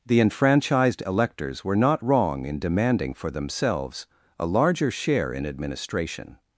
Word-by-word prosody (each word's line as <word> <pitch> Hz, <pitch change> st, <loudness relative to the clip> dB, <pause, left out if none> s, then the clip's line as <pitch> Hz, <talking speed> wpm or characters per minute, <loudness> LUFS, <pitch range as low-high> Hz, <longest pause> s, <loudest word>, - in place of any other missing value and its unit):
The 120 Hz, -1 st, +4 dB
enfranchised 135 Hz, +2 st, +4 dB
electors 95 Hz, -, -2 dB
were 95 Hz, +1 st, -2 dB
not 130 Hz, +5 st, +3 dB
wrong 115 Hz, -, +1 dB
in 75 Hz, 0 st, -6 dB
demanding 90 Hz, -, 0 dB
for -, -, -7 dB
themselves 70 Hz, -2 st, -4 dB, 0.3 s
a 85 Hz, -, -3 dB
larger 150 Hz, -, +2 dB
share 65 Hz, -, -1 dB
in 70 Hz, +3 st, -6 dB
administration. 70 Hz, -2 st, -6 dB
95 Hz, 135 wpm, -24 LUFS, -, 0.3 s, The